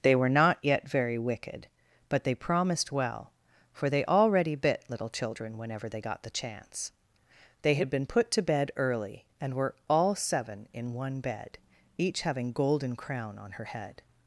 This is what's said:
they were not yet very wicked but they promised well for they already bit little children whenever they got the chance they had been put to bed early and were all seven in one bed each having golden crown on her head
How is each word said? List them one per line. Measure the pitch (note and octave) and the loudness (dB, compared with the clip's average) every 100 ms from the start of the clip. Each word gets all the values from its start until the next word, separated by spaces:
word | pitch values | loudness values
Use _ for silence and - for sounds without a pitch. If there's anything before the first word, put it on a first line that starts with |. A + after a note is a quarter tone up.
they | C3+ | 6
were | C3 B2+ | 6 6
not | C#3+ E3 - | 6 6 4
yet | C#3+ C#3 C3+ | 2 2 2
very | C#3+ A#2+ A#2 | 0 2 -2
wicked | A#2+ A2+ - - - _ _ _ _ | -2 -4 -8 -14 -16 _ _ _ _
but | C#3 | -2
they | - | 0
promised | B2 - F3 F#3 E3+ - | -4 0 0 2 0 -2
well | C#3 B2 A2 - _ _ _ _ | -2 -2 -6 -14 _ _ _ _
for | - C#3+ | -4 0
they | C#3+ | 2
already | - F#3 A3 G3 D#3+ | 4 6 6 4 2
bit | D3 D3 - - | 2 0 0 -6
little | A#2+ A2+ | -8 -6
children | - A2+ - A2 A2 | -4 -6 -6 -10 -8
whenever | A2+ A2 A2 | -8 -8 -8
they | A2 | -8
got | A2 - | -6 -8
the | - | -8
chance | - A#2+ A2 - - - _ _ _ _ - - _ | -8 -8 -12 -14 -12 -12 _ _ _ _ -20 -20 _
they | D3 | 2
had | C#3+ C3+ | 2 2
been | C3+ C3+ | 0 2
put | A#3 A3+ | 0 2
to | - | 0
bed | F3 D3 C#3+ - | 2 0 0 0
early | C3 A#2+ G2+ G#2 _ _ | 0 0 -4 -10 _ _
and | C#3 | -6
were | C3 C3+ - - | -2 -2 -4 2
all | D#3 F#3 G3 | 4 4 0
seven | - D3+ A#2 G2+ G#2 | 0 -2 -2 -12 -12
in | A2+ A#2+ | -8 -6
one | A#2+ C3+ C3+ | -6 -6 -4
bed | B2+ G#2+ - - _ _ _ - | -6 -6 -10 -18 _ _ _ -2
each | F3+ - | -2 0
having | E3+ C3 B2 | -2 -2 -2
golden | A#2+ C#3 D3+ C3 B2 | 0 2 2 0 -6
crown | - C3 A2 G#2 | -8 -8 -8 -12
on | G2+ | -14
her | F#2+ | -12
head | A2 A#2 G2 - _ _ | -10 -8 -10 -14 _ _